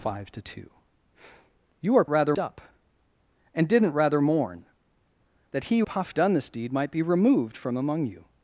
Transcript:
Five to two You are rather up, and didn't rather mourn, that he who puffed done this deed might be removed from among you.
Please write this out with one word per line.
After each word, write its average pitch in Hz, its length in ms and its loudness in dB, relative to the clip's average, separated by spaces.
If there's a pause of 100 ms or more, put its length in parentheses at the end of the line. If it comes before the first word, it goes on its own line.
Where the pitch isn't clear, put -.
Five 101 300 -8
to 107 100 -16
two - 300 -16 (1080)
You 214 160 0
are 208 140 6
rather 147 280 2
up, - 220 -6 (920)
and 160 120 2
didn't 208 280 2
rather 147 260 2
mourn, 139 460 0 (880)
that 135 140 -6
he 233 140 0
who 214 80 2
puffed - 380 -4
done 185 200 2
this 143 160 -2
deed 120 220 -8
might 139 180 -2
be 160 100 -4
removed 175 560 2
from 123 200 -6
among 147 300 -2
you. 90 180 -12 (200)